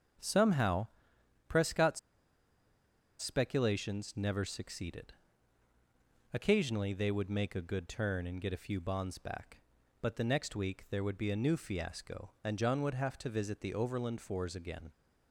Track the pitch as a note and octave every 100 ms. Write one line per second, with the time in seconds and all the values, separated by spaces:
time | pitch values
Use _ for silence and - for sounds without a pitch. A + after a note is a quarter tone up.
0 | _ _ - F#3+ A3 D3+ G#2 F2+ G#2+ _
1 | _ _ _ _ _ D#3+ D#3+ - D#3+ -
2 | _ _ _ _ _ _ _ _ _ _
3 | _ - - - B2 C#3+ A#2+ G2+ - G2+
4 | G2+ - G2+ G2 F#2+ - - - F2 -
5 | - - _ _ _ _ _ _ _ _
6 | _ _ _ B2+ - G#3+ C#3+ A2 G2+ F#2+
7 | G#2 G2+ F#2+ G2+ G2+ F#2+ E2+ G2 F2 -
8 | G#2+ F#2 F2 F2+ G2 F#2 - G2 F2 F#2+
9 | F#2 - - - - - _ _ _ _
10 | A#2 - A#2 C#3+ - G#2+ F#2+ F#2 - G2+
11 | G2+ G2 G#2+ G2+ C3 E3 - F#2 E2 -
12 | - - - _ G#2+ G#2 A#2 C#3 C#3+ C3
13 | C3+ - C#3 A2 G#2 G#2 G2+ F2+ B2 B2+
14 | A#2+ A#2 - F#2+ F2+ F2+ F2 E2 E2 _
15 | _ _ _